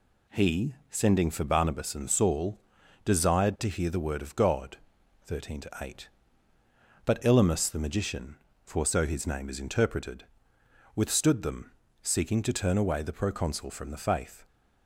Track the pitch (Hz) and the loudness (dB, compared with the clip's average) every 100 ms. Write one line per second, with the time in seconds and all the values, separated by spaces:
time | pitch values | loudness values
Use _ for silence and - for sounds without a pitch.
0 | _ _ _ - 98 82 135 - _ - | _ _ _ 2 2 2 -2 -6 _ 0
1 | 110 95 80 - 73 80 82 69 - 73 | 4 4 4 0 0 2 2 -2 -8 -10
2 | 69 - 104 73 90 107 _ _ _ _ | -4 0 2 0 -4 -6 _ _ _ _
3 | - 92 85 90 101 98 110 92 85 87 | 0 2 4 4 2 0 -6 -2 -2 -2
4 | 78 73 71 - 101 67 64 - - _ | -2 -4 -6 2 2 2 -6 -18 -20 _
5 | _ _ - 71 - 76 69 - 67 - | _ _ -8 -8 -8 -10 -10 -12 -12 -12
6 | - _ _ _ _ _ _ _ _ _ | -20 _ _ _ _ _ _ _ _ _
7 | - 113 117 127 92 80 - 80 76 95 | -2 2 6 8 6 4 -2 -2 -2 -2
8 | - 69 65 73 _ _ - 82 76 92 | -2 -6 -10 -18 _ _ -6 -2 0 2
9 | 73 71 - 69 67 65 67 - 113 - | 0 -2 -4 -6 -8 -10 -4 0 0 0
10 | 67 62 - _ _ _ _ _ _ - | -8 -14 -20 _ _ _ _ _ _ -2
11 | 107 - 156 123 80 62 - _ _ _ | 0 2 2 2 -2 -8 -14 _ _ _
12 | - - 82 110 110 - 92 98 101 76 | -4 -2 0 0 0 0 0 2 2 -2
13 | 78 - 101 - 82 - 69 - 69 76 | -4 -4 -4 -2 -4 -4 -10 -12 -12 -6
14 | - 80 - - - _ _ _ | -2 -2 -4 -20 -20 _ _ _